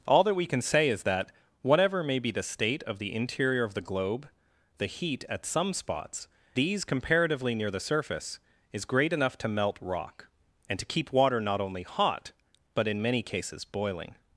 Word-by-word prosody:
All - - +9
that 210 0 +2
we 175 -1 0
can 135 -6 0
say 150 +4 +5
is - - -1
that, 95 -1 0 0.3
whatever 185 +6 +5
may 135 -4 +1
be 120 -2 -1
the - - -3
state 120 +8 0
of 115 -3 -6
the 100 -2 -5
interior 125 +2 +1
of 105 -4 -4
the 105 - -2
globe, 95 +9 -3 0.5
the - - 0
heat 155 -8 -4
at - - -5
some 175 +5 +1
spots, - - -5 0.3
these 180 +9 +2
comparatively 150 -3 +2
near 105 -2 -1
the 95 -1 -4
surface, 150 +2 -2 0.3
is 105 -1 -5
great 135 +8 +3
enough 130 -6 +1
to - - -3
melt 105 -2 0
rock, - - -7 0.4
and - - -2
to - - -5
keep 160 -3 -2
water 130 -2 +5
not 100 -1 0
only 95 -2 -5
hot, - - 0 0.4
but 110 -1 +2
in 105 -1 -1
many 120 +1 +2
cases 95 - -5
boiling. 100 -5 -5
125 Hz, 190 wpm, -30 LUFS, 105-150 Hz, 0.5 s, All